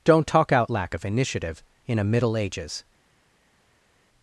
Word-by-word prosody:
Don't 160 Hz, -2 st, +6 dB
talk 160 Hz, -1 st, +3 dB
out 125 Hz, -3 st, +4 dB
lack 100 Hz, -7 st, -3 dB
of -, -, -8 dB
initiative 100 Hz, -7 st, -3 dB, 0.3 s
in 120 Hz, -, -1 dB
a 105 Hz, -, 0 dB
Middle 115 Hz, +1 st, +1 dB
Ages. 100 Hz, -4 st, -6 dB
115 Hz, 140 wpm, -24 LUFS, 100-130 Hz, 0.3 s, Don't